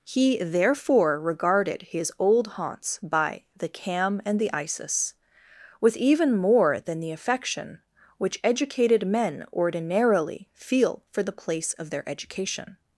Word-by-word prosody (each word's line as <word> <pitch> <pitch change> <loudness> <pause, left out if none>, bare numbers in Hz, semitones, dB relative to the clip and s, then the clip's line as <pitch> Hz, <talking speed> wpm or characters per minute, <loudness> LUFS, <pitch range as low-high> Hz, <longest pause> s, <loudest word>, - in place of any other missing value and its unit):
He 260 -6 +2
therefore 180 - +3
regarded 175 +5 +1
his 165 -3 -4
old 220 +4 +4
haunts 200 - -5
by 155 -3 -1
the 170 -3 -6
Cam 190 +4 -2
and 210 0 0
the 215 -5 -1
Isis 150 +1 -1 0.7
with 225 0 +4
even 290 0 +4
more 205 +5 +5
than 165 -2 -7
the 165 0 -6
affection 245 +10 -3 0.4
which 190 0 -3
educated 235 -3 +2
men 210 -4 -1
ordinarily 175 +2 +1
feel 260 -2 0
for 205 - -1
the 200 - -5
place 165 -4 -3
of 165 -2 -11
their 140 -1 -6
education. 190 +6 -6
195 Hz, 135 wpm, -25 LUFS, 165-230 Hz, 0.7 s, more